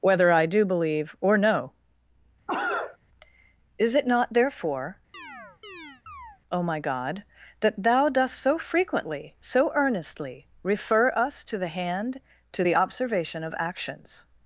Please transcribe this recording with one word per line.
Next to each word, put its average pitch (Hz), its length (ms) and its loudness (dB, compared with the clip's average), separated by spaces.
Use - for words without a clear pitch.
whether 180 300 6
I 160 140 6
do 202 200 2
believe 160 560 0
or 202 160 4
no, 190 340 2
is 226 160 2
it 285 120 2
not 247 260 0
therefore, 180 680 -2
O 175 120 -2
my 165 160 -2
God, 147 440 -6
that 208 220 0
thou 254 260 4
dost 262 300 0
so 294 200 2
frequently, 156 840 -2
so - 340 2
earnestly, 160 720 -2
refer 220 520 2
us 262 300 0
to 214 140 -6
the 180 80 -2
hand, 180 540 -4
to 180 120 0
the 175 120 4
observation 185 680 0
of 160 160 -6
actions? - 680 -6